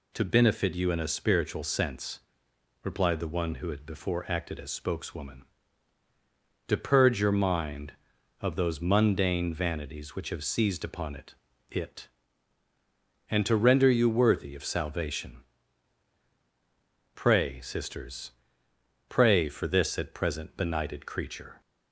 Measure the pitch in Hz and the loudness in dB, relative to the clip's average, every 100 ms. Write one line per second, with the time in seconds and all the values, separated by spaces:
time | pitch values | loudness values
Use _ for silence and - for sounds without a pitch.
0 | _ - 95 117 120 - 95 90 90 85 | _ -4 2 6 4 4 -2 0 0 0
1 | 80 - 110 90 76 80 76 - 80 65 | -2 -2 2 2 0 -6 -4 -2 -2 -4
2 | - - _ _ _ _ _ _ 101 90 | -12 -14 _ _ _ _ _ _ -10 0
3 | 90 82 80 85 82 69 87 71 73 78 | 0 0 -2 -2 -4 -4 -6 -8 -10 -8
4 | - 87 87 87 - 78 71 - - 82 | -4 -4 -2 -6 -4 -10 -10 -8 -6 -6
5 | - 80 69 65 - _ _ _ _ _ | -8 -12 -12 -14 -20 _ _ _ _ _
6 | _ _ _ _ _ _ - 104 - 135 | _ _ _ _ _ _ -2 -2 4 6
7 | 127 107 104 101 98 87 76 71 73 - | 6 4 2 4 2 0 -2 -8 -10 -16
8 | _ _ _ _ 98 82 85 76 87 101 | _ _ _ _ -6 -2 -2 -2 2 4
9 | 107 95 92 87 87 82 87 80 71 76 | 4 4 2 2 -2 -2 -2 -2 -8 -10
10 | 73 - - 80 - - 107 90 - - | -10 -10 -8 -8 -4 0 0 -2 -8 -6
11 | 78 71 - _ _ _ _ 95 80 - | -8 -8 -14 _ _ _ _ -6 -6 -12
12 | - _ _ _ _ _ _ _ _ _ | -20 _ _ _ _ _ _ _ _ _
13 | _ _ _ 104 104 110 117 135 131 120 | _ _ _ -2 2 4 6 6 6 6
14 | 117 113 120 92 71 71 - 87 76 78 | 2 4 4 4 -2 -10 -6 -4 -2 -4
15 | 78 - - 62 _ _ _ _ _ _ | -4 -6 -10 -16 _ _ _ _ _ _
16 | _ _ _ _ _ _ _ _ _ _ | _ _ _ _ _ _ _ _ _ _
17 | _ - 120 104 73 64 - 82 73 - | _ 0 4 4 2 -6 -8 -8 -6 -10
18 | 64 - - _ _ _ _ _ _ _ | -10 -14 -16 _ _ _ _ _ _ _
19 | _ - 120 95 76 - 82 92 82 - | _ 4 6 6 2 -4 0 2 2 -2
20 | 78 - 87 76 80 - 87 80 76 73 | -8 -2 -2 -2 -10 -4 -2 -2 -4 -6
21 | - - 69 - - - _ _ _ | -8 -8 -8 -10 -16 -20 _ _ _